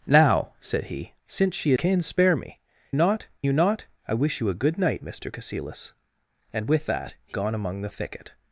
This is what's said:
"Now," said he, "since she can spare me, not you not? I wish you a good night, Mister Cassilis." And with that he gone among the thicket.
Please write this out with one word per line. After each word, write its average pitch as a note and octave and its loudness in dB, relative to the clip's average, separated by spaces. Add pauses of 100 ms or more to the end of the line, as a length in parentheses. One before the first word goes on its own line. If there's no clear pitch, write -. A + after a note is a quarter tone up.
"Now," C#3 6
said - -4
he, - -8 (140)
"since F#3+ 0
she C#3+ 2
can F3+ 2
spare F3+ 2
me, - -10 (340)
not F3+ 0 (160)
you C#3 2
not? F3+ 2 (220)
I - 0
wish C3+ 0
you A2+ 2
a F#2 0
good C#3 0
night, D#3+ 0
Mister - -8
Cassilis." - -8 (580)
And A2 -6
with D3 0
that C#2 -4 (120)
he - -8
gone G#2+ -2
among G2+ -4
the G2+ -4
thicket. - -10 (180)